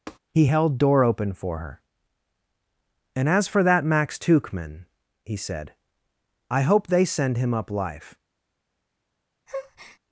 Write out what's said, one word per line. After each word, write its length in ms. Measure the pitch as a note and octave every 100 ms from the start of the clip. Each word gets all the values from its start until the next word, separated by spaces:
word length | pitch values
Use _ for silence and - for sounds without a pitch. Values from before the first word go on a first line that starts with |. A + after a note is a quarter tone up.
| - - _
He 140 | D#3+
held 340 | C#3+ D#3 D#3+ B2+
door 260 | C#3+ C#3
open 280 | A#2+ A2 G2+
for 260 | F#2 F#2 E2
her. 240 | D#2+ C2 _ _ _ _ _ _ _ _ _ _ _ _ _ C3
"And 120 | C#3
as 200 | F#3 G3+
for 160 | G3+
that 200 | F3+ F3+
Max 340 | D3+ D#3 D3+ -
Tuchman," 680 | - D#3 - F#2+ D#2 D#2+ E2+ _ _ _
he 120 | - G#2
said, 380 | - E2 D2+ _ _ _ _ _ _ _ _
"I 120 | C3
hope 260 | C#3 G#3 -
they 160 | F3+
send 340 | F3+ - C3+ A#2
him 160 | B2
up 160 | A#2 G#2
life." 460 | G2+ F2+ D#2 - - _ _ _ _ _ _ _ _ _ _ _ _ _ C5+ - - - _ _